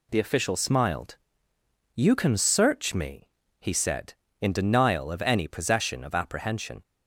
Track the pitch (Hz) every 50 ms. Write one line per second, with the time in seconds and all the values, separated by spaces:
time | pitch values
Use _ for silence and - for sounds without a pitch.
0 | _ _ - 110 104 - - 131 - - 92 - - - 135 131 123 98 76 60
1 | 58 - - _ _ _ _ _ _ _ _ _ _ _ _ _ _ _ _ -
2 | 127 196 254 - - 151 110 101 - - - - 214 285 302 - - - - 92
3 | 76 69 69 - _ _ _ _ _ _ _ _ - - 87 - - - 73 62
4 | - - - _ _ _ _ _ 107 101 90 101 95 101 113 123 131 123 92 76
5 | 67 76 85 87 - 127 123 101 80 - - - 85 - 113 110 - - - 64
6 | 64 - - 87 87 - - 76 - 110 110 107 - - - - _ _ _ _
7 | _